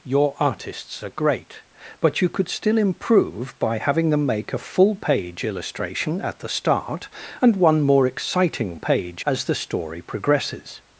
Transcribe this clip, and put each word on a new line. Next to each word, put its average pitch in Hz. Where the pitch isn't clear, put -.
Your 139
artists -
are 101
great, 139
but -
you 175
could 180
still 226
improve 139
by 113
having 156
them 147
make 110
a 131
full 202
page 95
illustration 101
at 110
the -
start 139
and 233
one 160
more 139
exciting 127
page 90
as 135
the 151
story 85
progresses. -